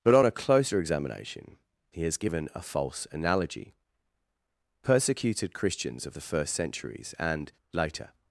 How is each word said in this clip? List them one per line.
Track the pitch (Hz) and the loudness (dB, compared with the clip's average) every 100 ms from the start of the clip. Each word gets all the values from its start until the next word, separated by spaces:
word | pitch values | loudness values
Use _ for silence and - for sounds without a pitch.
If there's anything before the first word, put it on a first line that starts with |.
But | 117 | 8
on | 131 | 8
a | 120 | 8
closer | - - 135 135 98 | 2 4 4 4 0
examination, | 80 76 69 50 - - - - _ _ _ | 0 -2 -2 -8 -12 -14 -18 -20 _ _ _
he | 87 | -4
has | 82 - | -4 -2
given | 82 82 76 - | -2 -2 -4 -10
a | |
false | - - 69 - - | -4 -4 -4 -6 -10
analogy. | 78 82 95 82 - - _ _ _ _ _ _ _ _ _ _ _ | -4 0 0 0 -6 -14 _ _ _ _ _ _ _ _ _ _ _
Persecuted | - 131 - 131 120 107 92 | 4 4 4 0 0 -2 -6
Christians | - 98 - 67 62 71 | -2 -2 -2 -6 -8 -10
of | |
the | - | -12
first | - 82 73 | -4 -2 -2
centuries, | - 82 - 58 - - - | -2 -4 -4 -10 -12 -14 -4
and, | 82 78 73 _ _ | -2 -2 -6 _ _
later, | 85 80 - - _ _ | -2 -2 -4 -14 _ _